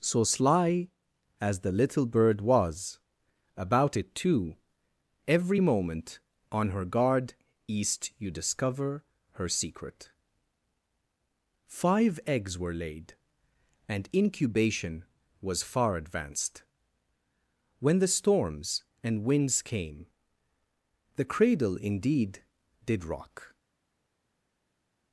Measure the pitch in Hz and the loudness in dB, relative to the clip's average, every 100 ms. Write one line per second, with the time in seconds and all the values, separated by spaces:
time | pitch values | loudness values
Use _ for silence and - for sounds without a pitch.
0 | - 120 110 - 135 170 170 175 175 _ | 2 2 2 4 4 4 4 0 -2 _
1 | _ _ _ _ 104 95 98 95 139 156 | _ _ _ _ -2 0 0 2 2 2
2 | 123 113 113 104 104 127 87 85 - - | 2 6 6 4 4 4 4 -4 -12 -14
3 | _ _ _ _ _ - 92 120 143 - | _ _ _ _ _ -10 2 4 4 0
4 | - - 180 143 85 - _ _ _ _ | -4 -2 2 2 0 -8 _ _ _ _
5 | _ _ - 170 180 196 180 107 87 80 | _ _ 0 0 2 2 4 2 0 -4
6 | - - _ _ _ 107 107 95 90 117 | -8 -20 _ _ _ -2 -2 -2 -2 2
7 | 127 131 127 _ _ _ - 107 101 - | 2 2 -2 _ _ _ -6 -4 -2 -4
8 | - _ 101 80 - - 131 135 139 147 | -8 _ -8 -6 -6 -2 -4 -2 -6 -6
9 | _ _ _ - 90 - 82 - 69 _ | _ _ _ -8 -4 -4 -6 -10 -16 _
10 | - _ _ _ _ _ _ _ _ _ | -20 _ _ _ _ _ _ _ _ _
11 | _ _ _ _ _ _ _ - 175 202 | _ _ _ _ _ _ _ -2 2 4
12 | 233 156 - 131 95 87 87 85 82 80 | 2 0 -2 -2 -2 -6 -4 -4 -6 -10
13 | 80 - _ _ _ _ _ _ - 101 | -16 -20 _ _ _ _ _ _ -6 -6
14 | 98 185 208 - 131 107 110 - 90 82 | -2 0 0 0 0 2 2 0 -6 -8
15 | - _ _ _ 95 87 - 131 117 87 | -14 _ _ _ -4 -4 -4 0 0 -2
16 | 78 87 73 71 - - _ _ _ _ | -6 -8 -8 -8 -8 -10 _ _ _ _
17 | _ _ _ _ _ _ _ _ 135 180 | _ _ _ _ _ _ _ _ 2 2
18 | 185 - 208 196 92 76 85 - _ _ | 2 2 2 2 0 -4 -6 -8 _ _
19 | 117 110 110 147 139 - - 110 80 73 | -4 -2 2 2 2 -2 -4 -6 -6 -12
20 | 82 _ _ _ _ _ _ _ _ _ | -18 _ _ _ _ _ _ _ _ _
21 | _ - 131 - 233 208 107 92 107 101 | _ -4 -4 4 4 4 0 -2 -2 -2
22 | 120 151 104 95 _ _ _ _ - 110 | 0 0 -2 -6 _ _ _ _ -4 -4
23 | 80 76 - - - _ _ _ _ _ | -4 -10 -10 -20 -20 _ _ _ _ _
24 | _ _ _ _ _ _ _ _ _ _ | _ _ _ _ _ _ _ _ _ _
25 | _ | _